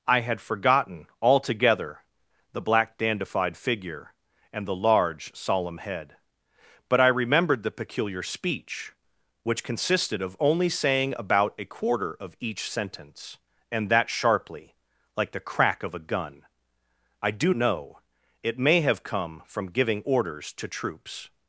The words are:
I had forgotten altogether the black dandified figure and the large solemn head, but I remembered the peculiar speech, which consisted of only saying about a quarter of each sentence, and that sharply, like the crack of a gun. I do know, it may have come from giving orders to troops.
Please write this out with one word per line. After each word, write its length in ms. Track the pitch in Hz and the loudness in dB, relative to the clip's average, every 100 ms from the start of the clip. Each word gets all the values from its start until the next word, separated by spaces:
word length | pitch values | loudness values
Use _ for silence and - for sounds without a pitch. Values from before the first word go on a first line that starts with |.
| - | 2
I 140 | 123 | 2
had 200 | 117 113 | 2 -6
forgotten 640 | - 107 127 135 110 85 85 _ | -4 0 4 4 2 -12 -16 _
altogether 760 | 117 135 139 110 120 101 78 76 _ _ _ _ _ | 4 4 2 2 4 4 -2 -12 _ _ _ _ _
the 80 | - | -8
black 360 | 101 110 113 - | 2 2 2 -2
dandified 580 | 113 107 95 101 90 | -2 -2 -2 -2 -2
figure 580 | 85 - 113 92 73 80 _ _ _ _ | -2 -4 -4 -6 -12 -16 _ _ _ _
and 160 | 107 98 | -10 -6
the 80 | |
large 600 | 92 110 107 87 76 - | 0 4 4 4 -2 -14
solemn 420 | - - 98 87 85 | -10 -2 -2 -2 -8
head, 380 | 104 87 76 _ _ _ _ _ _ _ _ | -8 -8 -10 _ _ _ _ _ _ _ _
but 100 | 127 | 4
I 80 | 127 | 4
remembered 560 | 123 120 147 175 127 | 4 2 2 2 0
the 80 | 107 | -2
peculiar 520 | - 113 - 107 92 | -6 -8 -4 -4 -6
speech, 680 | - - 180 113 - - - _ _ _ _ _ | -8 -6 -6 -6 -8 -12 -12 _ _ _ _ _
which 200 | 113 113 | -4 -4
consisted 580 | - 117 - 180 - 98 | -4 -6 0 0 0 -4
of 160 | 95 95 | -6 0
only 300 | 143 165 180 | 2 2 0
saying 440 | - 143 135 135 127 | 0 0 0 0 -4
about 360 | 98 101 104 - | 2 2 2 -2
a 80 | 98 | -14
quarter 500 | - 120 120 90 - | -6 -2 0 -2 -6
of 160 | 95 _ | -12 _
each 300 | 117 101 - | -8 -8 -6
sentence, 680 | - 101 - 73 - - - _ _ _ | -4 -6 -8 -18 -18 -20 -20 _ _ _
and 200 | 113 104 | -4 4
that 200 | 113 113 | 4 4
sharply, 640 | - 123 104 - 80 80 _ _ _ _ - | 0 2 2 0 -14 -16 _ _ _ _ -4
like 160 | 104 | -4
the 80 | 98 | -4
crack 440 | - - 120 - | -8 2 2 2
of 100 | 95 | -8
a 60 | 85 | -8
gun. 440 | 80 98 76 71 _ _ _ _ _ _ _ _ | -6 -4 -4 -12 _ _ _ _ _ _ _ _
I 100 | 107 | -4
do 220 | 107 170 | 0 0
know, 440 | 135 120 85 69 - _ _ _ _ | 2 0 0 -6 -20 _ _ _ _
it 160 | 113 117 | -6 0
may 220 | 135 175 | 4 4
have 220 | 147 117 | 4 0
come 400 | - 104 85 80 | -2 -4 -4 -8
from 260 | - - 92 | -8 -8 -4
giving 320 | 87 117 104 | -2 0 0
orders 500 | 120 131 92 76 - | 0 0 0 -6 -12
to 160 | - - | -12 -10
troops. 600 | - 107 78 - - - _ | -6 -8 -8 -14 -16 -16 _